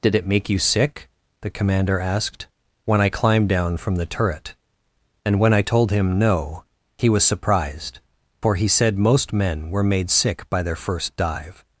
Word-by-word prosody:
"Did 110 Hz, -2 st, +2 dB
it 110 Hz, -, 0 dB
make 100 Hz, +1 st, -1 dB
you 100 Hz, -, +1 dB
sick?" -, -, +1 dB, 0.3 s
the -, -, -7 dB
commander 95 Hz, -1 st, 0 dB
asked, 95 Hz, +3 st, -4 dB, 0.4 s
when 105 Hz, -1 st, +2 dB
I 100 Hz, -1 st, +4 dB
climbed 110 Hz, -1 st, +2 dB
down 90 Hz, -3 st, -1 dB
from 95 Hz, +1 st, -4 dB
the 85 Hz, -1 st, -4 dB
turret, -, -, -4 dB, 0.7 s
and 100 Hz, -1 st, +1 dB
when 110 Hz, 0 st, +5 dB
I 105 Hz, -, +4 dB
told 115 Hz, +1 st, +1 dB
him 95 Hz, -3 st, 0 dB
"no" 85 Hz, -8 st, 0 dB, 0.3 s
he 120 Hz, -, +1 dB
was 105 Hz, -3 st, +4 dB
surprised, 85 Hz, -6 st, 0 dB, 0.4 s
for 110 Hz, -2 st, +1 dB
he 105 Hz, +3 st, -1 dB
said 110 Hz, +1 st, +3 dB
most 115 Hz, +7 st, +2 dB
men 85 Hz, -7 st, -3 dB
were 100 Hz, +3 st, -2 dB
made 95 Hz, -3 st, 0 dB
sick -, -, +2 dB
by 90 Hz, -1 st, -2 dB
their 85 Hz, -1 st, -4 dB
first 85 Hz, -2 st, -5 dB
dive. -, -, -6 dB
100 Hz, 185 wpm, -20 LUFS, 90-105 Hz, 0.7 s, when